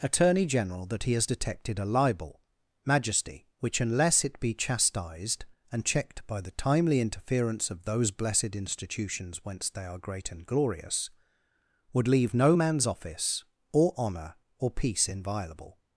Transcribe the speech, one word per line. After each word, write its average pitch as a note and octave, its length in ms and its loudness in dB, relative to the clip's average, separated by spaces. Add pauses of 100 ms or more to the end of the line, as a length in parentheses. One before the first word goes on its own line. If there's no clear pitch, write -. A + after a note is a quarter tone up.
attorney F3+ 420 4
general G2 420 0
that A2 160 -4
he B2 100 2
has A#2 140 2
detected A2 540 -4
a G2 60 -2
libel G#2 540 0 (460)
Majesty, - 600 0 (140)
which, - 220 -2
unless C3 440 2
it - 140 -8
be A#2 160 -2
chastised F#2 880 -4 (260)
and A2+ 140 -4
checked - 400 -2
by G#2 160 -6
the F#2 100 -10
timely D3 500 2
interference A2+ 680 -2
of F2 140 -10
those A2 260 0
blessed G#2+ 460 -2
institutions F#2+ 920 -8
whence F#2+ 240 -6
they G2 160 -8
are F2+ 140 -10
great F#2+ 320 -8
and E2+ 160 -14
glorious, A#2 640 -2 (800)
would B2 140 4
leave B2+ 260 4
no C#3+ 240 6
man's D#3+ 320 2
office, - 560 -4 (300)
or E3 240 4
honour, F2+ 400 -4 (220)
or B2 120 0
peace - 380 0
inviolable. F#2+ 680 -6 (180)